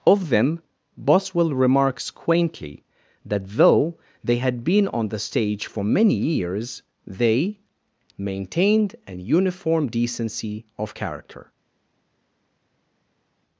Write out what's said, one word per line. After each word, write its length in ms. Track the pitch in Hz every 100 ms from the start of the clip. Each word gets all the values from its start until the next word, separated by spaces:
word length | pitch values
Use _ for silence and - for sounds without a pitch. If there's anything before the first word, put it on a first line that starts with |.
Of 240 | - 202 165
them 320 | 110 127 165 _ _ _ -
Boswell 540 | 113 180 - 170 165
remarks 580 | 131 127 135 135 - -
quaintly 760 | - - 170 170 - 73 - _ _ _ _
that 240 | 104 104 95
though 500 | 107 170 113 156 165 _ _
they 140 | 110 120
had 260 | 131 123
been 240 | 127 202 196
on 220 | 117 110
the 80 | 104
stage 480 | - 127 107 104 -
for 180 | -
many 300 | 101 147 220
years, 680 | 107 135 143 87 98 120 - _ _ -
they 520 | 95 117 113 185 214 _ _ _ _ _ -
"maintained 800 | 98 98 95 165 196 220 202 - -
an 140 | 90
uniform 720 | 92 160 190 180 160 165 135
decency 760 | 113 120 - 113 - 107 107 - -
of 180 | 107
character." 560 | - 95 73 - - - _ _ _ _ _ _ _ _ _ _ _ _ _ _ _ _ _ _ _ _